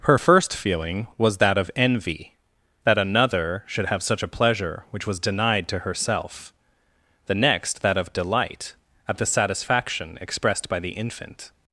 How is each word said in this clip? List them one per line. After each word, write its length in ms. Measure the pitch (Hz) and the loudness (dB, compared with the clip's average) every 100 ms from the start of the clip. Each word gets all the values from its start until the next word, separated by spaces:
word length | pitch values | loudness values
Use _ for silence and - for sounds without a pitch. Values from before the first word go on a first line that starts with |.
Her 120 | - | 6
first 400 | 139 - 185 - | 6 8 6 4
feeling 540 | - 101 85 82 95 110 - | -4 -2 -2 -2 -4 -8 2
was 220 | 110 101 | 2 6
that 180 | 101 98 | 4 4
of 120 | 90 | 0
envy, 600 | - 127 120 87 78 82 _ _ _ _ _ | 0 2 2 -4 -8 -12 _ _ _ _ _
that 120 | - 104 | 2 4
another 680 | 98 107 127 92 82 95 - | 4 2 2 0 -2 -6 -6
should 200 | - 95 | -4 -2
have 140 | 98 | -2
such 220 | - 110 | -2 -2
a 60 | 95 | -2
pleasure 560 | - 117 107 87 85 - | 2 2 2 -4 -6 -10
which 140 | 101 | -8
was 140 | - 92 | -4 -2
denied 480 | 110 98 113 107 85 | -2 0 0 0 -2
to 100 | 95 | -6
herself, 720 | - 90 - 104 - - - _ _ _ _ _ _ _ - | -4 -4 -2 -2 -4 -14 -18 _ _ _ _ _ _ _ -4
the 80 | |
next 460 | 98 139 90 - - | 2 2 2 -4 -2
that 160 | 101 95 | 0 0
of 160 | 87 | -2
delight, 600 | - 90 113 110 - - - _ _ - | -4 -2 -2 -2 -8 -16 -18 _ _ -8
at 80 | 104 | -4
the 80 | |
satisfaction 920 | 110 - 101 95 - 123 - - 80 80 | 0 0 0 -2 0 0 0 -8 -10 -12
expressed 480 | 90 - 113 98 - | -10 -2 0 0 -2
by 100 | 90 | -4
the 120 | 90 | -4
infant. 600 | - 113 - - - - _ _ | -6 -6 -8 -16 -16 -20 _ _